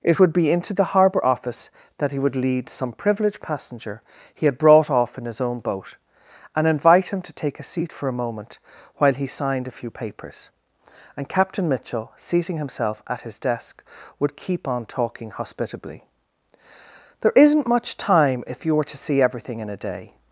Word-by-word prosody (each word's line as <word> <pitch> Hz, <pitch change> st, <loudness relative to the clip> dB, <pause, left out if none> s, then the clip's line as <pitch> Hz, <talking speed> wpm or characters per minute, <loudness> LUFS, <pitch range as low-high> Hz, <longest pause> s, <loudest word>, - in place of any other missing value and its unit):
It 170 Hz, +1 st, +3 dB
would 185 Hz, -4 st, +7 dB
be 165 Hz, -3 st, +2 dB
into 175 Hz, +4 st, 0 dB
the 195 Hz, -1 st, +3 dB
Harbour 190 Hz, -5 st, +5 dB
Office 125 Hz, -1 st, 0 dB, 0.3 s
that 145 Hz, -1 st, -1 dB
he 140 Hz, -, -5 dB
would 135 Hz, -1 st, 0 dB
lead 130 Hz, -1 st, -1 dB
some 130 Hz, -2 st, -2 dB
privileged 210 Hz, -, 0 dB
passenger 115 Hz, -7 st, -6 dB, 0.3 s
he 155 Hz, -, -2 dB
had 140 Hz, -4 st, +2 dB
brought 155 Hz, 0 st, +8 dB
off 120 Hz, -3 st, +1 dB
in -, -, -9 dB
his 115 Hz, 0 st, -5 dB
own 120 Hz, -1 st, -2 dB
boat, 95 Hz, -3 st, -6 dB, 0.6 s
and 155 Hz, +1 st, +2 dB
invite 165 Hz, +4 st, +6 dB
him 195 Hz, -2 st, -4 dB
to -, -, -10 dB
take 145 Hz, -3 st, -5 dB
a -, -, -11 dB
seat 165 Hz, -1 st, -2 dB
for 140 Hz, -, -5 dB
a -, -, -1 dB
moment 115 Hz, -4 st, -7 dB, 0.4 s
while 140 Hz, -2 st, +4 dB
he 135 Hz, +1 st, -4 dB
signed 135 Hz, -1 st, -2 dB
a 130 Hz, -, -9 dB
few 120 Hz, -, -10 dB
papers. 110 Hz, -3 st, -11 dB, 0.7 s
And 140 Hz, -1 st, -7 dB
Captain 190 Hz, -1 st, 0 dB
Mitchell, 120 Hz, -4 st, -3 dB
seating 175 Hz, -1 st, -1 dB
himself 115 Hz, -7 st, -2 dB
at 125 Hz, -, -5 dB
his 115 Hz, -3 st, -8 dB
desk, 120 Hz, -2 st, -3 dB, 0.4 s
would 145 Hz, 0 st, -1 dB
keep 180 Hz, -4 st, -5 dB
on 125 Hz, -3 st, -3 dB
talking 115 Hz, -2 st, -5 dB
hospitably -, -, -8 dB, 1.2 s
"There -, -, +3 dB
isn't 295 Hz, 0 st, +8 dB
much 240 Hz, 0 st, 0 dB
time 145 Hz, -, +3 dB
if 125 Hz, -, -10 dB
you 160 Hz, -1 st, +2 dB
were 155 Hz, -, +2 dB
to 145 Hz, -, -6 dB
see 140 Hz, 0 st, +1 dB
everything 125 Hz, -2 st, 0 dB
in 105 Hz, -1 st, -8 dB
a 100 Hz, -, -7 dB
day. -, -, -9 dB
140 Hz, 190 wpm, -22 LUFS, 120-170 Hz, 1.2 s, brought